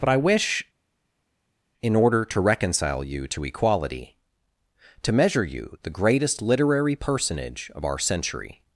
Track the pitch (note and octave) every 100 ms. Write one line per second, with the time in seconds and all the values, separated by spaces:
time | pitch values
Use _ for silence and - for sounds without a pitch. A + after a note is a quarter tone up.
0 | C#3 C3 D#3+ G#3+ - - - _ _ _
1 | _ _ _ _ _ _ _ _ A#2 A2
2 | A#2 A2+ A2 G#2 F#2+ A2 F#2 E2+ D2+ C2
3 | C#2 C#2 C2+ - C#2 - A2+ G2 C#2 B1+
4 | B1 _ _ _ _ _ _ _ - -
5 | - A2+ F#3+ C#3 E2+ C2 A1 - - D#2+
6 | G#2 C3 C#3+ - G#2+ B2+ D3 C#3+ D3 C#3+
7 | - C3+ - D2+ B1 B1 - - D2 C#2
8 | - F2+ - B1+ G1+ - _